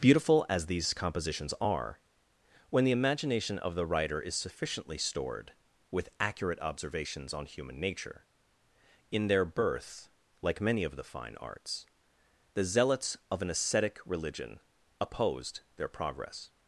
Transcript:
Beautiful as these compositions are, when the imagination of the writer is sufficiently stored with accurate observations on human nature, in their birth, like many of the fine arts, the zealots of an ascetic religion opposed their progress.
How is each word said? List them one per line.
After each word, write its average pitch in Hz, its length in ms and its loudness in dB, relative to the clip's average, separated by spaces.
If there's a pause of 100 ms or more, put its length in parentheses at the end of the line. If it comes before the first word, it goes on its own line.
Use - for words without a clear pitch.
Beautiful 156 480 8
as 87 160 2
these 85 300 0
compositions 78 680 -2
are, 76 380 -2 (720)
when 131 140 6
the 127 60 6
imagination 127 680 2
of 87 160 -2
the 85 100 2
writer 78 340 2
is 85 140 -6
sufficiently - 640 -6
stored 62 540 -4 (400)
with - 180 -2 (120)
accurate 101 400 -2
observations 76 720 -6
on 73 140 -6
human 67 340 -12
nature, - 420 -6 (880)
in 107 160 0
their 98 180 6
birth, 82 640 -2 (320)
like 85 200 0
many 104 240 2
of 71 100 -4
the 67 80 -10
fine 58 380 -12
arts, - 440 -10 (680)
the 101 100 2
zealots 120 540 4 (120)
of 95 140 -2
an 90 80 -2
ascetic 107 540 0
religion 76 560 -6 (400)
opposed 78 600 -2 (140)
their 78 140 -4
progress. - 600 -8 (160)